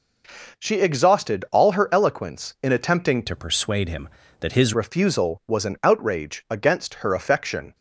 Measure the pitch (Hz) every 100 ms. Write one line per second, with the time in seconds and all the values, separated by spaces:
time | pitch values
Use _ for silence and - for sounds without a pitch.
0 | _ _ - - - _ - 214 185 135
1 | 170 202 - 101 - 101 190 185 196 185
2 | 185 - 92 65 - - 135 123 - 175
3 | 175 127 113 90 82 - - 104 90 76
4 | 67 _ _ _ 82 123 127 113 98 165
5 | 196 131 87 82 - 110 101 - 165 220
6 | 110 87 76 - _ 107 143 175 - -
7 | 110 92 - 135 - 85 65 _